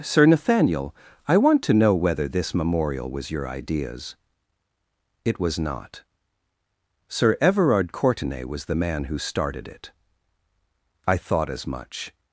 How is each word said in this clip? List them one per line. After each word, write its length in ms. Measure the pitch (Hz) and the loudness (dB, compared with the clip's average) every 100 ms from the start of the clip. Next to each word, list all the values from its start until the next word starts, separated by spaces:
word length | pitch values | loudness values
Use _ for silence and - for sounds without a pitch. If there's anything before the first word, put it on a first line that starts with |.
Sir 220 | 156 - | 2 6
Nathaniel, 680 | 151 160 - 233 139 76 69 _ - _ - | 6 6 4 2 2 0 -6 _ -20 _ 2
I 100 | 180 | 4
want 260 | 285 302 | 6 4
to 100 | - | 4
know 220 | 110 110 | 4 6
whether 320 | 90 87 73 71 | 4 0 0 -2
this 260 | 90 85 | -2 -2
memorial 560 | 87 82 85 78 67 64 | -2 0 0 -2 -4 -6
was 220 | 67 65 | -8 -6
your 160 | 78 65 | -6 -6
ideas?' 680 | 67 - 78 64 62 - - _ _ _ _ _ _ _ _ _ _ | -8 -6 -4 -4 -10 -16 -18 _ _ _ _ _ _ _ _ _ _
'It 140 | 113 110 | -6 -2
was 200 | 85 82 | -2 -2
not. 440 | 78 64 - - _ _ _ _ _ _ _ _ _ _ _ | -4 -6 -12 -20 _ _ _ _ _ _ _ _ _ _ _
Sir 300 | - 117 - | 2 2 4
Everard 520 | 147 196 165 104 87 | 2 2 2 2 0
Courtenay 520 | - 131 120 67 65 | 0 0 0 -6 -6
was 220 | 62 71 | -8 -10
the 100 | - | -4
man 320 | 78 85 78 | -2 -2 -4
who 140 | 69 73 | -4 -6
started 480 | - - 71 65 - | -6 -4 -4 -6 -14
it.'' 240 | - - _ _ _ _ _ _ _ _ _ _ _ - | -18 -20 _ _ _ _ _ _ _ _ _ _ _ -2
I 100 | 92 | -2
thought 320 | - 85 73 | 0 -2 -2
as 180 | 69 - | -6 -8
much. 460 | 64 - - - _ _ | -10 -12 -16 -16 _ _